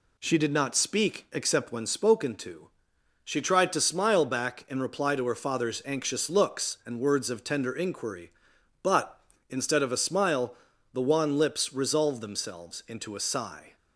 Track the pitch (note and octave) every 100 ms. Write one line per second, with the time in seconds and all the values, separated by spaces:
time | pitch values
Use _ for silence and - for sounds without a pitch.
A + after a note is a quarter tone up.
0 | _ _ - E3 D3+ D3 C3+ - - G#3
1 | G3 - - D3 - D3+ - A#2 A2 -
2 | G#3+ A3 C3+ G#2+ F#2+ D#2+ D#2 _ _ _
3 | _ _ - D3+ B2+ F#3 F#3 D#3 - E3
4 | G#3+ G3 C3 B2 B2 - - C3 B2+ -
5 | C#3+ C#3 B2 A2 C#3 C3 A#2 G#2+ C3+ C#3
6 | - B2 - F#3 E3+ - - - - A#2+
7 | C#3 C#3+ A#2 A#2 - D3 B2+ C#3 F3+ -
8 | A2+ F2+ E2+ _ _ _ _ _ F#3 F3+
9 | - - _ _ _ C3 - D3+ C3+ B2+
10 | - F3+ G3 C#3 B2 - _ _ _ B2+
11 | B2+ D#3 D3+ C#3+ D3+ - - C3+ B2+ D#3
12 | D3+ B2 A2 G2 - F2 E2+ - - A2+
13 | - G2+ - C#3 G#2 D2+ D#2 _ _